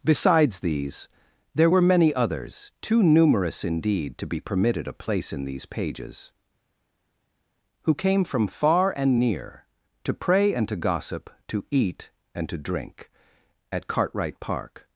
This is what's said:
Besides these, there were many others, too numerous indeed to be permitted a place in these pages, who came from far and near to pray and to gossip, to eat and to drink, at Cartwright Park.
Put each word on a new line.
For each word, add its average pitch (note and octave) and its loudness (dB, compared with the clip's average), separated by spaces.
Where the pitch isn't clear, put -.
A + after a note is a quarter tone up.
Besides D#3 2
these, D2 -4
there D#3+ 4
were F3+ 4
many F3 6
others, E2 -4
too A3+ 2
numerous D3+ 4
indeed E2 -2
to - -6
be D#2 -4
permitted F#2+ 0
a - -8
place - -4
in C#2 -6
these C2+ -8
pages, B1 -8
who D#3 2
came F#3+ 2
from A2+ 0
far F3 0
and C3 2
near E2 -2
to - -4
pray G3 0
and A#2 -2
to G#2 -6
gossip, E2+ -4
to G#2 -4
eat A2+ -2
and E2+ -4
to E2+ -6
drink, D2+ -6
at F2+ -6
Cartwright F#2 -4
Park. - -8